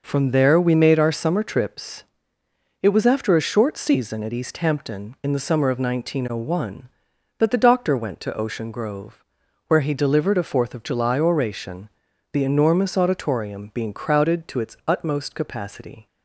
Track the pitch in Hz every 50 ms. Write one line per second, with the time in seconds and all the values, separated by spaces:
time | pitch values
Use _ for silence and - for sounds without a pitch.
0 | _ - - 143 139 131 120 135 135 139 156 175 180 170 165 160 160 160 160 156
1 | 156 160 156 - - 160 170 202 214 - - 127 104 - _ - - - - -
2 | - _ _ _ _ _ _ _ _ _ _ _ _ _ _ _ - 202 185 214
3 | 196 240 262 269 - - 175 160 151 - - - 233 302 - - - - - -
4 | 117 - 113 110 107 110 117 120 127 - - - 170 160 151 143 - - 110 98
5 | 101 107 131 _ - 143 143 139 - - 165 156 143 131 131 120 131 123 123 127
6 | 120 - - 139 127 123 120 117 113 131 170 175 127 101 92 - 131 - _ _
7 | _ _ _ _ _ _ _ _ 226 214 - 226 262 240 247 247 - - 139 120
8 | 113 104 82 _ - - - - 110 110 - - 113 113 110 120 113 107 101 98
9 | 104 113 - _ _ _ _ _ _ _ _ _ _ _ 160 156 131 147 147 123
10 | 143 139 143 151 151 190 208 190 165 - - 131 120 113 - 120 _ - 131 120
11 | 117 120 123 139 156 170 175 156 127 107 98 - - 95 90 92 104 - _ _
12 | _ _ _ _ _ _ - 147 135 135 139 143 147 156 170 180 196 185 - 190
13 | 180 180 185 - - - 131 117 107 104 101 98 101 104 _ 120 113 107 101 -
14 | - - 151 147 151 160 170 170 160 - - 127 113 - - _ _ - 175 -
15 | - 160 143 143 139 - _ - 147 - - 117 101 101 - - - - 110 113
16 | - _ _ _